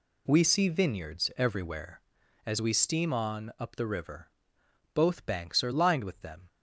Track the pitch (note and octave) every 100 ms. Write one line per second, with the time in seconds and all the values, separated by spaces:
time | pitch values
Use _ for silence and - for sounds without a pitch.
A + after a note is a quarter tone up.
0 | _ _ - D#3 E3+ - G3 E3 F3+ G2+
1 | D#2 E2 - - B2+ G2 E2+ D#2 D#2 -
2 | _ _ _ _ - A2 A2+ A2 - D#3+
3 | E3+ B2 A2 G#2+ A2 - A#2 - A2+ F#2+
4 | D#2+ D#2+ - _ _ _ _ _ _ -
5 | E3+ F3 - F#2 E2+ - B2+ C#3 F3 D3+
6 | G2 - D#2+ E2 F2+ _